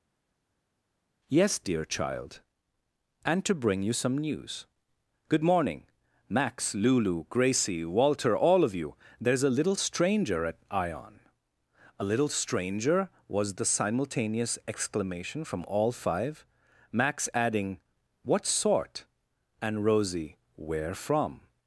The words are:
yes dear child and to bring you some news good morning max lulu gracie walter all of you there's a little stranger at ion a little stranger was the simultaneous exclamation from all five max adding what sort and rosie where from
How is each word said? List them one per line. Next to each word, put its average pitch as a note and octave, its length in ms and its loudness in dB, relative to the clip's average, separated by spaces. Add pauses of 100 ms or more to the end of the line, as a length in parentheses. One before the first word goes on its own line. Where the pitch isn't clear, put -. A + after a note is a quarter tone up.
(1300)
yes F3+ 300 2
dear D#2+ 280 -4
child C2 560 -6 (800)
and F3+ 220 0
to G3+ 100 2
bring G#2 260 0
you G#2 120 -2
some B2+ 240 -2
news C3 480 -8 (640)
good D#3 140 4
morning D#3 440 2 (420)
max B2 460 -2
lulu G2+ 560 2
gracie A#2 540 2
walter A2+ 520 2
all F3 280 6
of G#2+ 100 0
you D#2 220 -6 (240)
there's B2 240 2
a C3 120 2
little D3+ 200 2
stranger E3+ 680 0
at E2 140 -4 (140)
ion E2+ 480 -4 (800)
a A2 40 -2
little A#2 280 0
stranger A#2 800 -2 (180)
was G2+ 280 -2
the - 100 -4
simultaneous A2+ 1000 -2
exclamation F#2+ 760 -6
from F2 220 -6
all G#2+ 260 0
five G#2+ 540 -4 (440)
max C3 440 -2
adding G#2+ 460 0 (420)
what D#3+ 240 0
sort - 600 0 (540)
and G#2+ 240 -2
rosie F#2+ 540 2 (160)
where D#2+ 400 -4
from G#2+ 540 -2 (180)